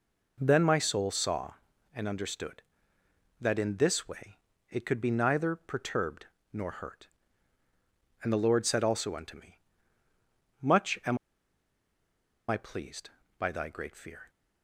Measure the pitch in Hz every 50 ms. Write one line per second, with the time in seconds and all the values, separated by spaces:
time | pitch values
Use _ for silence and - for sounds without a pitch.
0 | _ _ _ _ _ _ _ - 135 131 143 156 170 160 156 156 - - - 104
1 | 98 98 - - - 98 85 67 65 - - - _ _ _ _ _ _ _ 123
2 | 107 104 101 95 101 - - - - 76 - - _ _ _ _ _ _ _ _
3 | _ _ _ _ _ _ _ _ 120 110 110 110 107 104 101 95 139 175 - -
4 | - - - - - 104 - _ _ _ _ _ _ _ - 123 - - 131 117
5 | 120 123 117 117 117 127 143 151 160 165 165 165 _ - - - - - - 120
6 | 92 78 71 - - - _ _ _ _ - 107 98 87 - - - - - _
7 | - _ _ _ _ _ _ _ _ _ _ _ _ _ _ _ _ _ _ _
8 | _ _ _ _ - 117 110 107 104 113 117 120 113 - - 117 113 110 113 -
9 | - 104 82 78 80 - - 69 - - - _ _ _ _ _ _ _ _ _
10 | _ _ _ _ _ _ _ _ _ _ _ _ 127 135 165 202 - - - -
11 | - 123 120 - _ _ _ _ _ _ _ _ _ _ _ _ _ _ _ _
12 | _ _ _ _ _ _ _ _ _ - 110 101 - - - 98 73 64 - -
13 | - - _ _ _ _ _ _ 92 92 73 80 78 80 - - 76 73 - -
14 | - 85 80 - - _ _ _ _ _ _ _